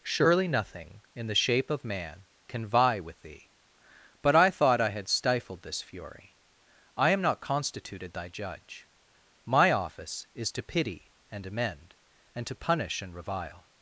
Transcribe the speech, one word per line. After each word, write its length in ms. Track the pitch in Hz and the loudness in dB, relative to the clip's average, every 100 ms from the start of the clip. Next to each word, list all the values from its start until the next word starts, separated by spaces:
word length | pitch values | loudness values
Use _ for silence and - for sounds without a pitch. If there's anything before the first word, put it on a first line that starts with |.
Surely 440 | - - 170 175 185 | -4 2 4 4 2
nothing 540 | 127 101 90 80 104 _ | 0 -2 -10 -14 -18 _
in 120 | - 110 | -8 -2
the 80 | |
shape 340 | 104 - 123 - | 0 4 2 2
of 140 | 147 | -4
man 420 | 113 98 80 92 - _ - | -4 -6 -6 -12 -20 _ -10
can 180 | 117 | -8
vie 340 | 110 120 127 107 | 2 4 4 2
with 200 | 82 - | -6 -14
thee! 280 | 78 - - _ _ _ _ - - _ | -16 -18 -20 _ _ _ _ -20 -20 _
"But 120 | 143 | 4
I 140 | 156 185 | 6 6
thought 300 | - 139 120 | 4 4 4
I 100 | 110 | 2
had 180 | 104 95 | -2 -2
stifled 540 | - 131 127 - 90 | 0 2 0 -2 -14
this 180 | 85 - | -8 -10
fury. 540 | - 92 76 - - _ _ _ _ _ _ - | -10 -12 -12 -14 -20 _ _ _ _ _ _ 0
I 140 | 143 | 2
am 100 | 196 | 2
not 200 | 180 120 | 0 -2
constituted 720 | - 143 143 - - 95 90 | -2 -2 -2 -8 -12 -12 -10
thy 160 | 90 90 | -10 -10
judge. 580 | - 98 80 _ - - _ _ _ _ _ | -8 -8 -8 _ -20 -20 _ _ _ _ _
My 260 | - 131 180 | 0 4 6
office 560 | 120 82 - 82 - - | 4 -2 -10 -12 -12 -12
is 160 | - 113 | -8 -6
to 100 | - | -6
pity 500 | - 170 123 80 _ _ _ | -4 -2 -2 -6 _ _ _
and 160 | 104 95 | -10 -6
amend, 500 | 107 117 73 80 - _ _ _ | -4 -4 -4 -18 -20 _ _ _
and 120 | 123 117 | -10 -8
to 100 | 113 | -6
punish 460 | - 165 95 - | -2 -2 -2 -6
and 120 | 95 | -8
revile. 540 | 87 85 95 80 80 _ _ | -10 -6 -6 -6 -12 _ _